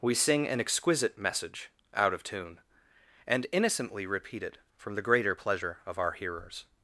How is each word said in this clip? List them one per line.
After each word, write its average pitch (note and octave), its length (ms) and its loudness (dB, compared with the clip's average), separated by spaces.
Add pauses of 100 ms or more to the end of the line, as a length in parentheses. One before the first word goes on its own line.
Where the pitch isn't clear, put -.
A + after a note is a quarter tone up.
We A#2+ 140 4
sing D3 320 4
an B2 120 0
exquisite B2+ 560 2
message - 540 -4 (240)
out G2+ 180 4
of F2 120 -4
tune F2 360 -8 (680)
and B2 240 0
innocently C3 560 0
repeat G2 340 -6
it F2 160 -8 (180)
from - 200 -10
the G#2 80 0
greater A2 320 4
pleasure F2+ 520 -2
of F#2 120 -6
our E2+ 160 0
hearers. - 520 -10 (180)